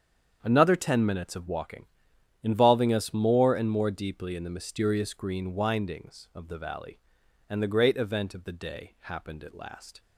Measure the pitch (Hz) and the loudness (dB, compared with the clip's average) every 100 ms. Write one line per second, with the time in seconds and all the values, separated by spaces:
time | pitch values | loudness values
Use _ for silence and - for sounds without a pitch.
0 | _ _ _ _ 113 127 165 175 - 123 | _ _ _ _ 2 6 6 4 2 2
1 | 107 95 90 95 87 82 76 - - _ | 2 0 -6 -10 -6 -6 -8 -16 -20 _
2 | _ _ _ _ 113 110 120 120 120 110 | _ _ _ _ -2 6 8 8 4 2
3 | - 107 110 123 127 110 113 107 107 95 | 0 0 2 4 4 2 0 0 -2 -2
4 | 98 92 90 87 87 90 - - 107 104 | -8 -6 -8 -8 -8 -10 -10 -2 0 0
5 | 104 - 98 92 92 90 107 110 95 78 | -4 -6 -6 -4 -4 -2 -2 -2 -4 -8
6 | - - - - 82 82 78 71 - - | -14 -20 -18 -18 -12 -10 -10 -10 -12 -18
7 | _ _ _ _ _ 104 107 107 123 131 | _ _ _ _ _ -4 0 4 4 2
8 | 107 107 98 92 87 85 82 73 - _ | -2 -4 -4 -8 -12 -10 -10 -12 -16 _
9 | - 82 - 78 - - - - - - | -12 -10 -10 -14 -14 -16 -16 -16 -20 -20
10 | _ | _